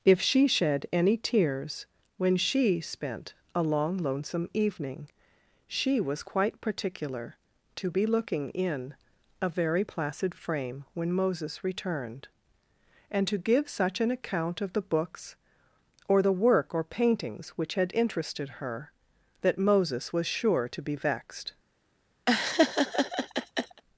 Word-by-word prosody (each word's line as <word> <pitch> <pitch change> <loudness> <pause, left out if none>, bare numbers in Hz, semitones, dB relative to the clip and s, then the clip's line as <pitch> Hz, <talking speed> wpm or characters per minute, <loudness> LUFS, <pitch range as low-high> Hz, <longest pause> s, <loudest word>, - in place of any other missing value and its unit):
If 190 -1 +8
she 270 +5 +6
shed 150 - +2
any 175 +5 +4
tears 155 - 0 0.3
when 185 0 +3
she 185 -1 +3
spent 140 -6 -7 0.2
a 175 - +1
long, 155 +2 +1
lonesome 155 +2 -3
evening, 155 -9 -2 0.6
she 270 -3 +1
was 145 -5 -3
quite 195 +3 -1
particular 180 - -5 0.4
to 185 - -3
be 190 +5 +2
looking 220 -11 0
in 150 -7 -3 0.5
a 185 - +1
very 170 +3 +1
placid 165 0 -3
frame 140 -4 -5
when 170 0 -2
Moses 180 -3 -2
returned, 145 -9 -5 0.8
and 200 -1 +1
to 205 +2 +1
give 240 +10 +2
such 185 -5 0
an 230 0 +2
account 175 -9 -3
of 195 -2 -3
the 215 - 0
books, 165 -3 -3 0.7
or 195 0 +6
the 195 0 +4
work, 230 +3 +4
or 165 -1 0
paintings 225 -4 0
which 160 0 -4
had 185 -2 +1
interested 165 -10 -1
her, 130 +2 -8 0.5
that 185 0 +2
Moses 190 -9 +3
was 170 0 0
sure 210 - +2
to 170 - -8
be 150 -1 -3
vexed. 140 - -4
175 Hz, 130 wpm, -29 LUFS, 150-200 Hz, 0.8 s, If